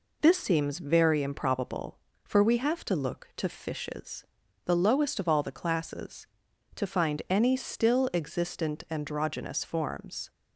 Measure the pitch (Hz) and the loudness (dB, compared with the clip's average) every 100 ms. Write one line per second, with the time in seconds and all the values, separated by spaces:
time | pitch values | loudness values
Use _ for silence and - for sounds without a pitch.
0 | _ _ 311 359 - 160 143 147 143 165 | _ _ 4 4 2 2 2 -4 2 4
1 | 160 156 139 143 135 127 127 - - - | 6 4 0 -2 0 0 -2 -4 -8 -12
2 | _ _ _ 202 208 240 277 349 - 170 | _ _ _ 4 6 4 2 -2 -2 -2
3 | 131 127 - - 170 - - - - - | -2 -6 -14 -6 -6 -4 -8 -8 -8 -10
4 | - - _ _ _ _ - 175 190 277 | -12 -16 _ _ _ _ -2 2 2 2
5 | 294 - 165 151 143 - 170 160 - - | 0 -2 0 0 0 -6 -2 -2 -4 -10
6 | - - - _ _ _ _ - 196 190 | -10 -14 -20 _ _ _ _ -6 -2 0
7 | 160 151 - 196 247 262 - - 226 254 | 0 -2 -2 2 2 0 -4 0 2 4
8 | 262 175 147 - 175 - 160 151 - 156 | 0 -2 -4 -4 -4 -2 -4 -4 -6 -6
9 | 147 151 151 - - 156 - 165 139 69 | -4 -2 -2 -4 -6 -8 -4 -4 -2 -6
10 | - - - _ _ | -10 -12 -12 _ _